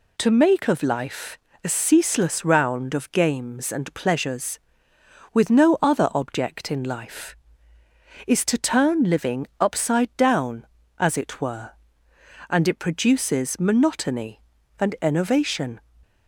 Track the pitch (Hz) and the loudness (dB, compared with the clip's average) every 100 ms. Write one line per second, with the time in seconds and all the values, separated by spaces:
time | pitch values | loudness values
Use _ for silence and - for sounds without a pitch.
0 | _ - 226 226 330 392 - 165 135 120 | _ -4 2 4 4 2 0 0 0 -2
1 | 127 - - - _ _ 175 - - 320 | -6 -12 -16 -18 _ _ -6 -4 4 4
2 | - - 170 - 160 160 131 127 131 147 | 4 -2 -2 -2 2 2 2 -2 -4 -6
3 | - 180 165 135 123 120 - 123 139 - | -4 0 0 0 -8 -10 -8 -8 -8 -4
4 | 190 165 143 123 - - _ _ _ _ | -2 -2 -4 -6 -10 -12 _ _ _ _
5 | _ - - 226 214 240 320 320 269 294 | _ -20 -2 0 4 6 6 4 2 2
6 | 170 143 135 - 127 - - 143 131 120 | 2 0 -4 -4 -6 -8 -8 -6 -4 -8
7 | 113 - - - _ _ _ - _ _ | -10 -16 -16 -20 _ _ _ -20 _ _
8 | _ - - 247 - 240 - 247 285 330 | _ -16 -2 0 0 -4 0 2 4 4
9 | 202 165 131 123 147 _ 202 - - 233 | 2 2 0 -4 -8 _ 0 0 0 0
10 | 247 - 262 214 127 113 - _ _ _ | 0 2 2 2 -2 -8 -16 _ _ _
11 | 170 147 - - 131 113 113 _ _ _ | 0 0 -8 -6 -6 -6 -14 _ _ _
12 | _ _ - - - 180 165 - 180 165 | _ _ -20 -20 -2 0 2 0 -6 0
13 | 226 262 - 135 131 - 180 220 302 - | 2 2 0 -2 -2 -2 0 4 2 0
14 | - 123 110 - _ _ _ - 202 - | -6 -6 -8 -14 _ _ _ -4 -4 0
15 | 160 151 185 269 294 - 131 113 _ _ | 0 0 2 0 0 -4 -8 -10 _ _
16 | _ _ | _ _